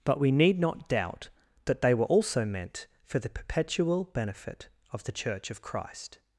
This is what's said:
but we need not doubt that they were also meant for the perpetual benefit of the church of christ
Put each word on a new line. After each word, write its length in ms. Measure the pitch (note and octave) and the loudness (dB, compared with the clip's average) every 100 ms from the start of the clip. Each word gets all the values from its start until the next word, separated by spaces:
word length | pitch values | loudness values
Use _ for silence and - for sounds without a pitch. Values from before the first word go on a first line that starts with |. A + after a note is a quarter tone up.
but 160 | - C#3+ | 0 2
we 120 | C#3 | 4
need 280 | C3+ E3+ F#3 | 6 6 4
not 280 | E3+ - - | -2 -4 -2
doubt 420 | A#2 F2 - - - _ _ | -2 -2 -8 -16 -20 _ _
that 160 | - C3 | -4 2
they 120 | B2+ | 4
were 120 | A#2+ | 4
also 420 | A2+ F#3+ A3 B2+ G#2+ | 6 4 4 -2 -2
meant 420 | F#2+ F2+ - - _ | -4 -8 -12 -18 _
for 160 | _ C3+ | _ -4
the 100 | A#2+ | -4
perpetual 760 | - - - D#3 - E3+ F3 F#3 | -10 -4 -4 -2 0 0 0 -2
benefit 640 | B2+ G#2 G2+ - - - _ _ | -4 -4 -6 -12 -14 -18 _ _
of 120 | G#2+ | -10
the 80 | - | -8
church 380 | - A#2+ F#2+ - | -6 -6 -6 -8
of 120 | A#2 | -12
christ 580 | - G#2 - - - - _ | -6 -6 -6 -12 -16 -18 _